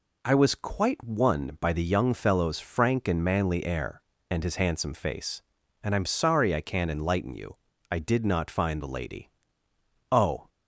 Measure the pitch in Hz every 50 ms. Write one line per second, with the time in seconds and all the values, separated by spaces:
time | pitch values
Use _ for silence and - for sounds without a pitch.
0 | _ _ _ _ _ 123 135 139 139 135 - _ - - - - 202 247 - -
1 | - 117 110 104 127 127 85 73 69 65 76 - - 85 82 85 85 85 98 101
2 | 120 127 120 - - 110 95 92 85 80 76 - - - - - 120 123 131 127
3 | _ - 87 82 85 90 92 101 98 92 87 85 - - 87 80 69 50 - -
4 | _ _ _ _ _ _ 90 85 80 90 - - 95 87 80 - - 76 69 -
5 | - 78 62 - - - - - _ _ _ _ _ _ _ _ - 104 104 101
6 | 92 - - - - 160 165 156 127 98 80 78 - - - 92 87 82 76 76
7 | 76 82 92 90 - 62 62 50 50 50 - _ _ _ _ _ _ _ 92 85
8 | 78 - 117 120 113 101 90 85 80 - - - 87 80 78 76 69 67 65 64
9 | 62 - - - - _ _ _ _ _ _ _ _ _ _ _ _ _ _ _
10 | _ _ 127 120 104 82 69 - - _ _ _ _